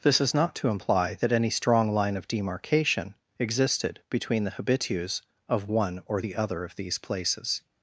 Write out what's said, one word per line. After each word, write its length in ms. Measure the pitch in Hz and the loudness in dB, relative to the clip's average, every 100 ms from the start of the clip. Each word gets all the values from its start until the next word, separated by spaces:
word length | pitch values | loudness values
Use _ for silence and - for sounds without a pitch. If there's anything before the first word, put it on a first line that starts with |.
This 160 | 147 135 | 4 4
is 140 | 135 | 2
not 220 | 151 170 | 2 0
to 140 | - 123 | 0 -2
imply 440 | 98 - 95 90 | 0 2 2 2
that 160 | 107 117 | 0 2
any 180 | 117 113 | 2 2
strong 440 | - - 117 110 | 0 4 4 4
line 240 | 104 101 98 | 2 0 -2
of 100 | - | -4
demarcation 840 | 110 98 90 - 156 151 - 98 - _ - | -4 -2 -6 0 2 2 -2 -4 -14 _ -4
existed 640 | 113 113 131 - 85 - _ | -2 2 0 0 -4 -6 _
between 340 | 123 - 113 | -4 0 0
the 80 | 101 | 0
habitues 720 | - 101 131 - 92 92 - _ _ - | -2 0 0 0 -4 -4 -8 _ _ -4
of 220 | 113 101 | -2 0
one 320 | 110 95 90 - | 0 0 -4 -4
or 140 | 104 | -4
the 180 | 101 98 | -2 -2
other 280 | 104 85 | -2 -2
of 120 | 87 - | -6 -8
these 220 | 92 - | -8 -8
places. 640 | - 98 87 - - - _ _ | -6 -4 -2 -4 -6 -8 _ _